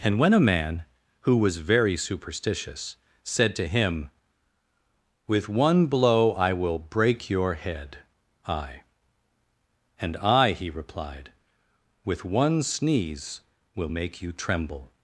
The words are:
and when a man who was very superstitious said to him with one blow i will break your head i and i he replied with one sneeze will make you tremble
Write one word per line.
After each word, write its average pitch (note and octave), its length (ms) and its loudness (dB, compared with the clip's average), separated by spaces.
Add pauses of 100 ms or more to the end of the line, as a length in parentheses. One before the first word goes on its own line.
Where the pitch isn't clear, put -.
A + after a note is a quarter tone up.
and G#2 140 2
when E3 160 4
a A3+ 60 6
man E2+ 460 2 (360)
who B2 160 4
was G2+ 200 2
very F#2+ 400 2
superstitious - 960 -8 (280)
said A2 340 0
to F#2 120 -4
him E2+ 440 -2 (1160)
with G#2+ 220 0
one D#3 380 4
blow A#2 460 4
i F#2 200 2
will F2+ 260 0
break A2 500 0
your F#2 260 0
head D2+ 420 -10 (480)
i - 380 -6 (1160)
and E2 180 -4
i A#2 340 4
he F2 180 -6
replied D2+ 640 -12 (760)
with F#2 180 -2
one C#3 380 2
sneeze G#2 800 -4 (340)
will E2 140 -4
make E2+ 340 -6
you F2 120 -8
tremble D2+ 580 -4 (120)